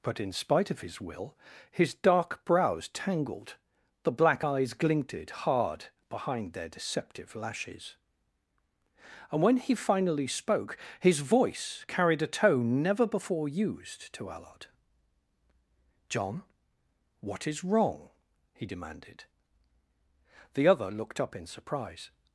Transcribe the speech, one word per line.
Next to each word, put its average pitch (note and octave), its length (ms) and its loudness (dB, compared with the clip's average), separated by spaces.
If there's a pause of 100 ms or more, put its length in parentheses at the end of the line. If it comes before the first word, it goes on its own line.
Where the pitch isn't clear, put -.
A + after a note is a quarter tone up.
But - 180 -4
in G2 120 -4
spite D3+ 400 2
of - 100 -6
his F2 220 -12
will, F2+ 360 -10 (340)
his E3 220 2
dark - 520 2
brows D#3+ 440 2
tangled, - 680 -4 (460)
the - 80 2
black D#3 340 4
eyes C3+ 300 0
glinted D3+ 580 0
hard A2+ 560 -2 (220)
behind A2+ 440 -6
their E2+ 160 -8
deceptive - 680 -8
lashes. - 600 -10 (1400)
And D3+ 100 0
when A#3 160 6
he B3 180 0
finally F3+ 520 0
spoke, C#3+ 500 -2 (220)
his E3+ 220 4
voice - 680 0
carried E3 340 2
a D#3 60 0
tone C3 560 4
never G3+ 240 2
before E3+ 420 -2
used D3 640 -4
to G2 160 -10
Allard. - 380 -16 (1400)
"John, G#2+ 340 -4 (760)
what G#2 260 -6
is D#3 160 -6
wrong?" F#3 480 0 (420)
he - 140 -10
demanded. E2+ 600 -14 (1300)
The C#3 140 4
other A#2 220 4
looked G#2+ 300 -6
up C3 160 -2
in E2+ 100 -12
surprise. G#2+ 640 -10 (240)